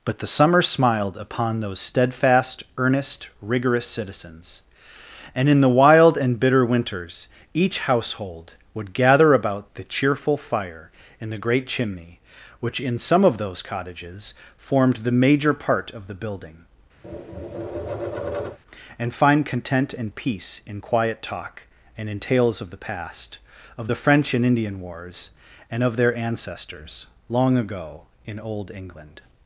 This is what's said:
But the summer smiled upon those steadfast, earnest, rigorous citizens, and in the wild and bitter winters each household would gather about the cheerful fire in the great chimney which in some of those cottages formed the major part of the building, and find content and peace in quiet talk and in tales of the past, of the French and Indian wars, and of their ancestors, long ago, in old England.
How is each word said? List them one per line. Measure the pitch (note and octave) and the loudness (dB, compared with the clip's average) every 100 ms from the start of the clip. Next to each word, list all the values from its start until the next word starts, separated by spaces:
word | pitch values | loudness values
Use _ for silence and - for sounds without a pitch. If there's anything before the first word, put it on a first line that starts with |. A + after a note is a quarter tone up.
But | - G#2 | -6 -6
the | G#2 | -2
summer | - D3+ F3 | 4 4 4
smiled | E3+ - B2+ A2 G2 G2 | 2 2 2 2 -2 -6
upon | G#2 - A2+ A2 | -10 -4 -2 -2
those | G#2 F#2+ | -4 -6
steadfast, | - C3 B2+ C3 C3+ B2+ B2 - - - | -2 0 0 2 4 4 2 -10 -12 -2
earnest, | B2+ C3+ C#3 - - _ | 0 0 -2 -8 -10 _
rigorous | G#2 B2+ B2+ A#2+ | -4 -2 0 0
citizens, | A#2 - G2 - F2 D#2+ - - _ _ - - - - - | -2 -6 -8 -12 -14 -14 -14 -14 _ _ -20 -20 -20 -20 -8
and | B2+ C#3 | 0 4
in | C#3+ | 6
the | C3+ | 6
wild | B2 C#3 D#3+ E3 D#3+ | 8 8 10 8 6
and | C3 A#2 | -2 2
bitter | C3 C3 | 4 4
winters | A#2+ A#2+ A#2 F#2+ E2+ - - - _ | 4 0 -2 -8 -12 -14 -16 -20 _
each | D3+ F#3+ - | -2 -2 -2
household | - A#2+ - - G2 E2 E2+ - _ | 0 0 -2 -10 -10 -12 -18 -20 _
would | A2 G2 | -12 -8
gather | F#2 B2+ C#3+ D#3+ | 2 6 8 6
about | C3 G#2 G2+ - | 6 2 -6 -10
the | - | -16
cheerful | - - C3+ C#3 - D3 | -10 -2 -2 0 -2 -4
fire | - A2 F#2 D#2+ E2 _ - _ | -2 -4 -4 -12 -20 _ -20 _
in | A2 | -10
the | G#2+ | -6
great | A2+ B2+ C3 | 0 0 0
chimney | - A2+ F#2 E2 E2+ _ - - - | -4 -4 -6 -14 -20 _ -20 -20 -8
which | A#2 - | -6 -4
in | C3 A#2+ | -4 -4
some | - F3 | 2 4
of | F#3+ G#2+ | 4 2
those | G#2 F2+ | -6 -8
cottages | - G2 F2+ F2 F2 F#2+ - - - _ | -8 -8 -8 -14 -16 -12 -14 -14 -20 _
formed | - C3+ B2+ A2+ | 0 4 4 2
the | A#2 | 0
major | B2 C3 D3 D3 | 4 4 4 2
part | C#3 - G#2+ - | 0 0 -2 -2
of | A#2 | -16
the | F#2+ | -14
building, | F#2 A2 G2 E2 E2 E2+ _ _ _ - - - - - - - - - - F4 - - - - - _ - - - | -10 -8 -8 -12 -20 _ _ _ _ -18 -16 -16 -16 -12 -12 -10 -10 -8 -8 -8 -6 -6 -6 -8 -12 _ -20 -20 -8
and | A#2+ | -8
find | - C#3+ D3 C#3 | 2 4 4 2
content | B2 - C3 C#3 | -4 -2 0 0
and | - A2 - | -4 -8 -6
peace | C#3+ G2 - - - | -4 -4 -6 -8 -10
in | G2+ | -14
quiet | - A#2 A2+ A2 | -2 0 0 -4
talk | - F#2 - - - _ _ - | -8 -10 -10 -18 -20 _ _ -12
and | G#2+ | -8
in | G2+ | -8
tales | - B2+ A#2+ G#2 | 0 2 2 0
of | G2 | -10
the | G2 | -12
past, | - F#2+ E2 - - - _ - - - | -10 -10 -10 -12 -14 -16 _ -20 -20 -12
of | A2+ | -6
the | A#2+ | 0
French | - D3 C#3+ | 4 4 4
and | B2 B2 | 0 2
Indian | A#2+ G#2+ G2 | 2 0 -6
wars, | F2+ E2+ F2+ F2+ - _ - - - | -10 -12 -8 -8 -8 _ -20 -20 -8
and | A#2 | -2
of | B2 A2+ | 0 2
their | A#2+ A#2 | 2 2
ancestors, | A#2 A#2 - F2 - E2+ D#2 - - _ _ | -4 -4 -8 -10 -12 -12 -16 -16 -18 _ _
long | A#2 C3 B2+ | 2 4 2
ago, | G#2 G2 D#2+ D2+ _ _ - | 0 -8 -10 -14 _ _ -14
in | G#2+ | -12
old | A2 G#2+ F#2 | -8 -8 -8
England. | F#2+ F#2 D#2 D2+ D#2 _ _ | -12 -14 -16 -20 -20 _ _